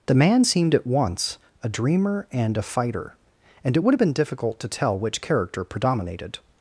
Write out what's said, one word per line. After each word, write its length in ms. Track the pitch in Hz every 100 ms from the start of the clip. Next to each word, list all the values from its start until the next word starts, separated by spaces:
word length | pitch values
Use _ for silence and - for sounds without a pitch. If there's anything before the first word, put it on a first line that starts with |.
| -
The 80 |
man 300 | 131 160 247
seemed 300 | 247 180 165
at 120 | 143 123
once 520 | 131 110 90 - - _ _
a 60 | 113
dreamer 580 | 104 123 180 202 202 -
and 240 | 127 110 107
a 60 |
fighter, 560 | - - 120 101 - _ _ _ _ _
and 120 | 131 156
it 80 |
would 120 | 208
have 60 | 269
been 140 | 202
difficult 460 | 135 151 131 117 -
to 100 | 113
tell 280 | - 131 95
which 220 | 107 -
character 440 | - 143 90 -
predominated. 760 | 92 110 127 113 90 90 - - _ _